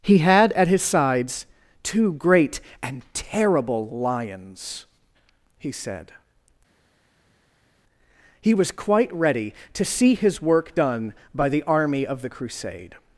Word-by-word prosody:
He 200 -2 +6
had 190 +6 +6
at 185 -1 +3
his 190 +1 +3
sides 130 -7 0 0.4
two 215 -2 +1
great 165 0 +3 0.2
and 125 -1 -9
terrible 135 - -1
lions, 110 -6 -7 0.7
he - - -9
said. - - -11 2.3
He 220 +1 +3
was 190 -5 +1
quite 210 +1 0
ready 135 -11 -1 0.2
to 200 - -2
see 250 +3 +4
his 200 -5 0
work 165 +1 +1
done 115 -5 -1 0.2
by 140 -2 +1
the 150 +2 -1
army 150 -4 0
of 135 -1 -7
the 130 - -8
crusade. 120 -2 -11
155 Hz, 125 wpm, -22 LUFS, 125-190 Hz, 2.3 s, He